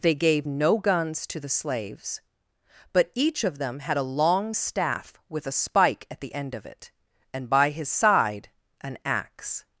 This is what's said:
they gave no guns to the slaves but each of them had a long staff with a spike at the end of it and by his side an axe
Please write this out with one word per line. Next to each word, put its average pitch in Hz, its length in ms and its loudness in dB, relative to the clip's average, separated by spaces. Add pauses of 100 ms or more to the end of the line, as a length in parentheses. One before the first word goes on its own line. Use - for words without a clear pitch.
they 165 120 4
gave 151 320 2
no 151 340 2
guns 170 500 -2
to 160 120 -8
the 143 80 -10
slaves 120 720 -6 (720)
but 175 220 4
each 294 300 -2
of 147 140 -2
them 135 220 -4
had 139 160 -2
a 143 60 2
long 170 520 2
staff - 680 -4 (100)
with 156 180 -6
a 135 60 -4
spike - 580 2
at - 100 -12
the - 140 -10
end 139 200 -6
of 104 120 -12
it - 260 -16 (420)
and 127 180 -8
by 143 200 4
his 147 200 -8
side 117 580 2 (320)
an 135 240 -8
axe - 600 -6 (140)